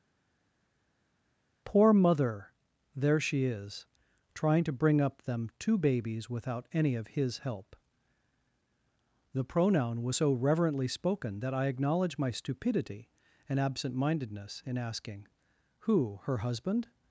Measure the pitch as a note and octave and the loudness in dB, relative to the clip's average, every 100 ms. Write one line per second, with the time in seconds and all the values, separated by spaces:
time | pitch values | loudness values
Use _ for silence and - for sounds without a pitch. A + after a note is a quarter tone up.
0 | _ _ _ _ _ _ _ _ _ _ | _ _ _ _ _ _ _ _ _ _
1 | _ _ _ _ _ _ - G3+ A3 G#3 | _ _ _ _ _ _ 0 6 8 8
2 | F3 D#3 B2+ G#2 - _ _ _ _ C3+ | 6 4 0 -2 -16 _ _ _ _ -2
3 | C#3+ D#3 - C#3+ C3 G#2+ G2+ - - _ | 2 2 2 0 -2 -4 -10 -14 -20 _
4 | _ _ _ - D#3 D#3+ D#3+ B2 D#3 D3 | _ _ _ -4 2 2 2 0 4 4
5 | C#3 - - A#2 A2+ _ - A3 D3+ B2 | 2 -2 -8 -6 -6 _ 0 2 2 0
6 | A2+ A2+ A2 A#2+ C3 A#2+ - D#3+ D#3 A#2+ | -2 -8 -6 -8 -6 -8 -4 0 0 -2
7 | G#2+ - C3 - C3+ G2+ - - _ _ | -4 -2 -2 -4 -8 -8 -12 -20 _ _
8 | _ _ _ _ _ _ _ _ _ _ | _ _ _ _ _ _ _ _ _ _
9 | _ _ _ C3 C3 E3+ F#3 F3 A#2+ A#2 | _ _ _ -6 -2 2 4 2 0 -4
10 | B2 B2 D3 B2+ C3+ D#3+ E3+ C#3 B2+ - | -4 0 0 2 2 2 2 0 -4 -2
11 | F3+ G3 A#2 G2 C3 C3 C#3 B2+ C#3 E3+ | -4 -2 -6 -6 -4 -2 -2 0 0 0
12 | F3+ - C3 A2+ - B2+ A#3+ G#3 - G#2+ | 0 -2 -4 -2 -6 -4 -2 -2 -4 -12
13 | - _ _ _ - C3+ C3+ C3 C#3 B2+ | -16 _ _ _ -4 0 0 -2 -4 -2
14 | C#3+ D#3+ A#2+ G#2 G2+ - C3 B2 A#2 A2 | 0 -2 -4 -10 -12 -12 -6 -4 -4 -8
15 | - G2+ G#2 _ _ _ _ _ - G3+ | -10 -14 -16 _ _ _ _ _ 0 2
16 | A#2 G2+ - B2 A#2+ A#2+ F#3+ A3 A3+ _ | 0 -4 -6 -4 -4 -4 -2 -4 -4 _
17 | _ | _